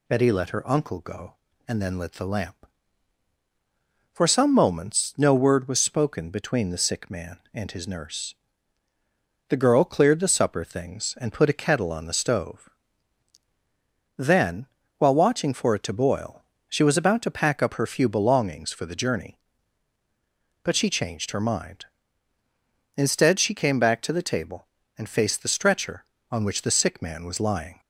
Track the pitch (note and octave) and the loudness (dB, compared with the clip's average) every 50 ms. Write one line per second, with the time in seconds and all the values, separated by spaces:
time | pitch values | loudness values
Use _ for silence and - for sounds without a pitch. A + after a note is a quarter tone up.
0 | _ _ C3 A#2 B2 A#2+ G#2+ F#2 F2 - - G#2+ - A#2 C3 D3+ D3 - - F2 | _ _ 0 4 4 4 4 2 -2 -2 -6 -8 -2 0 -2 -2 0 -4 -10 -10
1 | _ - F#2 D#2+ F2 F#2 _ _ _ _ _ _ _ - A#2 G#2+ G2 F#2 F#2 F2+ | _ -12 -12 -12 -14 -16 _ _ _ _ _ _ _ -6 -4 -2 -2 -2 -4 -4
2 | F2 E2 - - F#2+ F#2+ G2+ G#2 F2 E2+ - _ - _ _ _ _ _ _ _ | -6 -8 -8 -8 -6 -4 -4 -4 -4 -6 -10 _ -20 _ _ _ _ _ _ _
3 | _ _ _ _ _ _ _ _ _ _ _ _ _ _ _ _ _ _ _ _ | _ _ _ _ _ _ _ _ _ _ _ _ _ _ _ _ _ _ _ _
4 | _ _ _ - E3+ E3 - - C#4 D4 C#4 A3+ D#3 G2+ F2 D#2+ F2 G#2 - - | _ _ _ 0 2 4 4 2 4 4 6 6 4 4 2 -2 -8 -4 -4 -4
5 | - - - - C#3+ C#3+ C#3 B2+ C3 C#3 C#3 C3+ B2+ C3+ B2+ - - - - D#3+ | -4 -4 -2 2 4 4 6 6 6 4 4 4 0 -2 -2 -2 -2 -2 0 0
6 | D3+ C#3+ - - E2 E2 F#2 G#2 - - - B2 G#2+ F2+ F2+ E2+ - - G2 - | -2 0 -2 -8 -10 -6 -8 -8 -6 -4 -2 -2 -2 -2 -2 -2 -2 -4 -4 -6
7 | - _ G#2 F2 E2+ E2+ F2 _ _ _ - A#2+ G2+ F2 - F#2+ E2+ G#2+ F#2 E2+ | -8 _ -10 -10 -10 -12 -14 _ _ _ -10 -10 -10 -8 -10 -10 -8 -8 -8 -10
8 | D2+ - - - - - - _ _ _ _ _ _ _ _ _ _ _ _ _ | -10 -10 -12 -12 -12 -12 -14 _ _ _ _ _ _ _ _ _ _ _ _ _
9 | _ _ _ _ _ _ _ _ _ _ C#3 C3 C3 B2 A#2 C3 - - - - | _ _ _ _ _ _ _ _ _ _ 0 4 6 6 6 6 4 2 4 4
10 | D3 C#3+ D#3 D#3+ F#3+ - - - G2+ F#2 - E2+ E2 - - F#2 E2+ E2+ F2 G2 | 6 6 6 4 2 0 2 2 2 0 0 -6 -8 -8 -10 -12 -10 -10 -12 -10
11 | - - - - B2+ A2 - - D#3 C#3+ C#3+ - - - D#3 B2+ G2 E2 E2 D#2+ | -10 -10 -8 -6 -8 -8 2 2 2 2 2 -2 0 0 0 0 0 -4 -4 -6
12 | D#2+ E2 E2+ - - - B2 G2+ E2 E2+ - _ _ _ _ _ _ _ _ _ | -8 -6 -6 -4 0 0 0 0 -2 -6 -12 _ _ _ _ _ _ _ _ _
13 | _ _ _ _ _ _ _ _ _ _ _ _ _ _ _ _ _ _ _ _ | _ _ _ _ _ _ _ _ _ _ _ _ _ _ _ _ _ _ _ _
14 | _ _ _ - C3+ C3+ F3 F#3 B2 E2+ E2+ G2 C3+ _ _ _ _ _ _ _ | _ _ _ -6 2 2 4 4 4 0 -2 -8 -12 _ _ _ _ _ _ _
15 | D3+ C#3 C3+ D3+ F3 A3+ B3 - - D3 B2 - - B2+ G#2+ G2 - - G#2 G#2 | 4 4 6 6 4 4 2 0 -4 -4 -4 0 0 0 0 0 -2 -6 -2 0
16 | C3 C#3 G#2 D#2 E2+ - - - _ _ _ _ _ _ - - D#3 D3 C#3+ E3+ | 0 0 0 0 -4 -12 -16 -20 _ _ _ _ _ _ 0 2 4 4 4 4
17 | D#3+ F#3+ G#3+ A#3 - - - - - D3+ C#3+ - B2+ A2+ - - A#2 - - - | 2 2 0 2 -2 -6 -4 0 0 0 0 0 -2 -2 0 -4 -4 -4 0 0
18 | C3 A2+ G2+ G#2+ G2+ A#2 C3+ C3 A2 F#2 D2+ D#2 D#2+ - - - F#2 E2 F2 - | 0 2 2 2 2 4 4 2 2 -2 -8 -10 -10 -12 -10 -10 -10 -10 -8 -4
19 | A#2+ B2+ B2 F#2+ E2 - _ _ _ _ _ _ _ _ _ _ _ _ _ _ | -2 -2 -2 -4 -6 -12 _ _ _ _ _ _ _ _ _ _ _ _ _ _
20 | _ _ _ _ _ _ _ _ _ _ _ _ _ F3 E3 - - G3 - - | _ _ _ _ _ _ _ _ _ _ _ _ _ -2 -2 0 0 0 -2 -2
21 | - F2 E2+ D#2+ - - - G2+ G#2+ A#2 A2+ E2 D2+ D#2+ F2 _ - _ _ _ | -4 -6 -6 -10 -10 -6 -4 -2 -2 -2 -2 -2 -6 -12 -16 _ -20 _ _ _
22 | _ _ _ _ _ _ _ _ _ _ _ _ _ _ _ _ _ _ _ - | _ _ _ _ _ _ _ _ _ _ _ _ _ _ _ _ _ _ _ -2
23 | C#3 C#3 - - D#3+ D#3 F#3+ - - - G#3 - - C#3+ C#3 B2 A#2+ A2+ A2+ - | -2 -2 2 4 4 4 6 4 0 -2 -2 -2 0 0 2 4 4 2 2 0
24 | - - D#3 F3 E3+ - - F2 D#2+ E2+ F2+ E2+ _ _ _ _ _ _ _ - | -2 -4 -4 -4 -4 -2 -4 -4 -4 -6 -12 -14 _ _ _ _ _ _ _ -12
25 | A2+ - - - A2 G2+ - - - A#2+ - - - G3+ F#3+ - - - E2 - | -12 -4 0 0 0 0 -2 -4 -4 -4 -4 2 2 2 2 2 -4 -10 -10 -14
26 | _ _ _ _ _ _ B2+ A2+ G#2+ G2+ F#2 - - - - - - F#3 - - | _ _ _ _ _ _ -4 -2 -2 -2 -2 -2 -2 0 0 2 2 0 -2 -2
27 | - E2 D#2 D#2 E2+ F2 E2+ - G#2+ G#2+ G2+ F2 D#2 E2+ F2 _ _ | -10 -8 -8 -8 -10 -8 -4 -2 -2 -2 -2 -2 -6 -10 -16 _ _